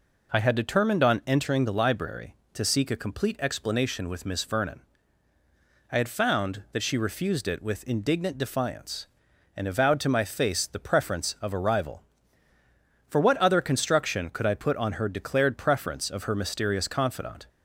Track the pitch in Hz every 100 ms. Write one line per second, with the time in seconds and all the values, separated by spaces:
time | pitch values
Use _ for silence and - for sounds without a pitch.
0 | _ _ _ 110 120 117 110 196 214 202
1 | 127 113 - 139 - 135 123 101 120 117
2 | 80 60 57 _ _ - 107 139 131 117
3 | 104 - 208 - 139 - 110 113 127 -
4 | 90 90 98 87 - 110 98 - _ _
5 | _ _ _ _ _ _ _ _ _ 123
6 | 117 - 240 135 98 95 - 120 - 127
7 | 110 - 185 165 98 85 107 101 - 113
8 | 104 170 180 131 131 131 120 53 - -
9 | - _ _ _ _ - 98 95 135 147
10 | 143 123 104 - 123 92 - - - 160
11 | - 90 - - 107 95 98 110 76 55
12 | _ _ _ _ _ _ _ _ _ _
13 | _ 147 196 220 185 180 - 131 - 156
14 | - 95 85 - 110 104 147 143 110 92
15 | 110 95 - 135 139 117 - 139 87 71
16 | - 98 - 101 95 - 104 98 - -
17 | 131 - - - - _